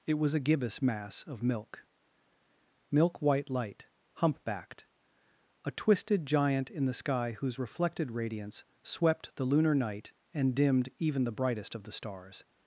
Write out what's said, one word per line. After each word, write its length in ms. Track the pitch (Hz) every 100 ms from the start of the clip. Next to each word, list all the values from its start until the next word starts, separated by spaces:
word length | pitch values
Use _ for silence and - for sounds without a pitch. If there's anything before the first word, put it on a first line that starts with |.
| -
It 100 | 151
was 160 | 151
a 60 | 151
gibbous 420 | 135 156 120 -
mass 420 | 127 107 101 -
of 200 | - 113
milk 420 | 120 117 110 - _ _ _ _ _ _ _ _ _ _ _
milk 320 | 147 175 -
white 300 | 147 139 135
light, 340 | 127 110 - - _ _
humpbacked, 760 | - 165 143 - 98 - - - _ _ _ _ _ _ _
a 60 | -
twisted 560 | - - 196 - 202
giant 460 | 139 147 143 135 131
in 140 | 170
the 80 | 135
sky 400 | 123 - 127 120
whose 280 | 110 135 120
reflected 540 | 123 - 170 170 139
radiance 520 | 113 113 107 104 - - _
swept 500 | - - 165 156 -
the 100 | -
lunar 300 | 131 147 160
night 380 | 147 113 104 - _ _
and 220 | 156 131
dimmed 340 | 127 143 131 123 _
even 260 | 156 139
the 80 | 120
brightest 420 | 107 131 110 98
of 80 | 110
the 100 | 104
stars. 520 | - 110 95 92 92 - _